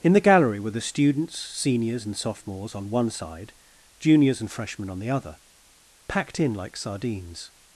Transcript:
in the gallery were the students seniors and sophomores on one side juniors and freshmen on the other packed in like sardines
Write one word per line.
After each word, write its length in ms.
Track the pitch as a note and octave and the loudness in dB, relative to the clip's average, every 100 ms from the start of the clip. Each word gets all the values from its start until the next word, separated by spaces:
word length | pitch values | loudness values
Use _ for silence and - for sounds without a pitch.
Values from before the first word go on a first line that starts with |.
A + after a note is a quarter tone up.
in 100 | E3+ | 6
the 60 | G3+ | 6
gallery 400 | G3+ F#3+ C3 G2+ | 8 8 6 0
were 120 | G#2+ | -4
the 100 | A2 | -6
students 560 | - - C#3+ C#3 E3 - | -4 2 2 2 -4 -8
seniors 680 | - - D3 A#2+ A2+ A#2+ | -12 -4 0 2 0 -4
and 120 | G#2 G2+ | -6 -6
sophomores 560 | A2+ G#2 - F#2+ G#2+ | -6 -8 -10 -10 -10
on 160 | G2+ G2+ | -10 -2
one 220 | A#2+ A#2 | 0 0
side 420 | - D#2+ E2 G2+ _ _ _ _ _ | -4 -12 -12 -16 _ _ _ _ _
juniors 420 | D#3 D#3 C3+ A#2 | 4 6 6 2
and 80 | A2 | -6
freshmen 400 | - G#2+ - F#2+ | -8 -10 -8 -8
on 80 | F#2 | -6
the 140 | A2+ | -4
other 260 | C3+ - - _ _ _ _ _ _ - | -4 -6 -18 _ _ _ _ _ _ -6
packed 320 | G3+ D#3 - | -6 -6 -2
in 140 | D3 | -2
like 220 | G#2 F#2 | -2 -8
sardines 760 | - - G2 B2 G2+ F2 E2+ - _ _ | -10 -10 -6 -6 -6 -10 -16 -18 _ _